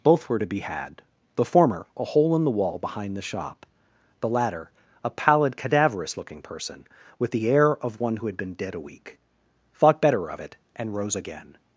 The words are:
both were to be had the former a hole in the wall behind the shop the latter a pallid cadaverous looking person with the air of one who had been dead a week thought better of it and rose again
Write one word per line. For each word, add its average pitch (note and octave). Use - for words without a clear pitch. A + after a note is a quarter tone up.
both E3
were A#2
to G2+
be G2
had D2
the A#2+
former C#3+
a -
hole D#3+
in D#3+
the D3
wall F#2+
behind G2+
the G2
shop -
the A#2
latter A2+
a A#2
pallid D3+
cadaverous B2
looking E2+
person D#2+
with A#2+
the A2
air D3
of A2
one A2+
who A2
had F#2+
been F#2
dead F#2
a F2
week C#2+
thought D#3
better G#2
of D#2
it D#2
and A2
rose G2+
again D2+